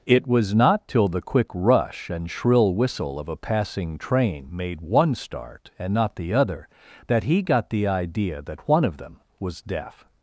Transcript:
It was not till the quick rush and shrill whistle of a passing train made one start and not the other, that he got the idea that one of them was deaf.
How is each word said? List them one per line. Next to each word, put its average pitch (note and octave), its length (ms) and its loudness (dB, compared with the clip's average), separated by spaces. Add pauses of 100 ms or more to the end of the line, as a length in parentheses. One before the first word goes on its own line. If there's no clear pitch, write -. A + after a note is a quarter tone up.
It E3+ 220 4
was A2+ 280 2
not D3+ 320 4
till G#2+ 200 2
the F2 140 -2
quick - 320 0
rush G2 560 2
and E2+ 200 -6
shrill A#2+ 440 4
whistle F2 460 -2
of D2+ 100 -8
a D#2+ 80 -6
passing F#2 600 -4
train F2+ 520 -2
made F2 320 -6
one B2 340 2
start - 640 -12
and F#2 160 -4
not A2 220 0
the F2 180 -4
other, G2+ 360 0 (380)
that A2+ 180 2
he F3 180 2
got D3 260 0
the G#2 180 0
idea F2+ 540 -2
that D#2 260 -10
one D#3 180 4
of D#2 120 -2
them - 240 -16 (180)
was F2+ 220 -6
deaf. E2 480 -8 (140)